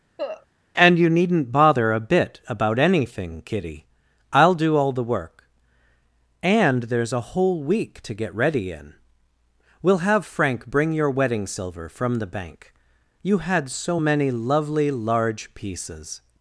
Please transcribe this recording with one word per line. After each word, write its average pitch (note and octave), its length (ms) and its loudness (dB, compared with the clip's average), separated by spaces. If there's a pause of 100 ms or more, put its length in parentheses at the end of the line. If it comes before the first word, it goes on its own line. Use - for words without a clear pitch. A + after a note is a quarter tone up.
(760)
And F3 220 6
you E3+ 100 4
needn't E3 440 2
bother C3+ 380 4
a A2 100 0
bit C#3 480 0
about A2+ 300 0
anything, A#2 640 0
Kitty. E2 460 -8 (480)
I'll D#3+ 200 6
do D#3 220 0
all C#3 160 0
the B2+ 100 -4
work, A2 460 -6 (920)
and E3+ 420 2
there's A#2 300 -2
a A#2+ 180 -6
whole F3+ 320 0
week E3+ 400 -4
to A#2 100 -12
get G2+ 220 -8
ready A2+ 380 0
in. D2+ 220 -16 (840)
We'll F#3 180 2
have G3+ 280 0
Frank C3+ 400 -2
bring D3 260 0
your D3+ 180 0
wedding A#2+ 360 0
silver E2+ 420 -10
from B2 280 -2
the G#2+ 100 -4
bank; F2+ 460 -12 (500)
you F#3+ 160 2
had D#3+ 320 -2
so E3+ 300 -4
many D3 320 2
lovely D3 600 0
large A2+ 640 -2
pieces." F2 680 -12 (180)